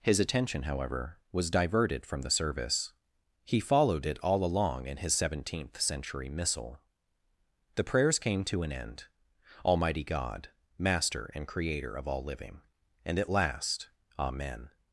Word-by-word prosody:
His 105 -3 +5
attention, 125 +4 +2
however, 65 +1 -4
was 90 -3 0
diverted 105 +7 +3
from - - -5
the 65 - -7
service. - - +2 0.5
He 120 - +2
followed 135 - +4
it 75 - -2
all 95 +1 +3
along 85 -8 0
in 70 +1 -7
his - - +2
seventeenth - - -1
century 65 -1 -1
missal. 80 -5 -1 1.0
The - - +2
prayers 150 +4 +5
came 100 -6 0
to 95 -2 -1
an 75 - -4
end: 65 -2 -9 0.6
"Almighty 85 -3 +3
God, 60 -3 -5 0.3
Master 90 -2 +2
and 75 -1 -7
Creator 80 -5 -3
of - - -8
all 65 -1 -3
living." 70 -2 -10 0.4
And 85 +4 -1
at 100 - 0
last, 95 -8 +1 0.3
"Amen." 70 -1 -5
85 Hz, 145 wpm, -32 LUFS, 70-100 Hz, 1.0 s, His